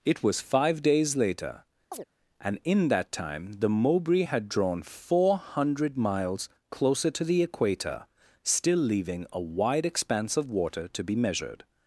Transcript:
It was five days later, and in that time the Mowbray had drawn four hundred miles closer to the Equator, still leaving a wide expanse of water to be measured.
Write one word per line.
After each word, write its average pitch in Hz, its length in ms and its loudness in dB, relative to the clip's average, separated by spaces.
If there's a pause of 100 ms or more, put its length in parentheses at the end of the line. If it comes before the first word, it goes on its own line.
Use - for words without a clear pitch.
It 156 200 0
was - 180 2
five 151 400 2
days 151 340 4
later, 90 480 0 (760)
and 101 240 -2
in 180 240 4
that 95 240 0
time 82 400 -8
the 104 160 0
Mowbray 160 540 2
had 117 280 -2
drawn 92 320 0
four 185 560 0
hundred 147 580 -4
miles 98 540 -2 (220)
closer 139 400 0
to - 120 -6
the 175 200 2
Equator, - 640 -2 (360)
still - 360 2
leaving 92 520 -2
a 92 80 -6
wide 104 460 0
expanse 110 500 -2
of 147 140 -2
water 87 380 -2
to - 160 -8
be 98 120 -2
measured. 92 500 -2 (220)